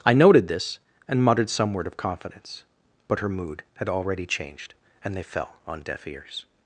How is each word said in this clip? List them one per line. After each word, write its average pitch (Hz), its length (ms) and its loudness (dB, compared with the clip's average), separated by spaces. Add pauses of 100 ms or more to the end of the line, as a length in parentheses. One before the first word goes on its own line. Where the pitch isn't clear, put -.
I 120 80 6
noted 143 340 8
this 85 320 -6 (280)
and 127 160 0
muttered 117 260 4
some 107 240 -2
word 90 140 -6
of - 100 -10
confidence; - 640 -10 (440)
but 101 120 0
her 104 100 -4
mood 87 340 -8 (120)
had - 140 -6
already 92 360 -4
changed, - 480 -10 (300)
and 98 120 -6
they 90 80 -6
fell - 320 -8 (120)
on 80 140 -10
deaf 73 260 -10
ears. - 380 -14 (200)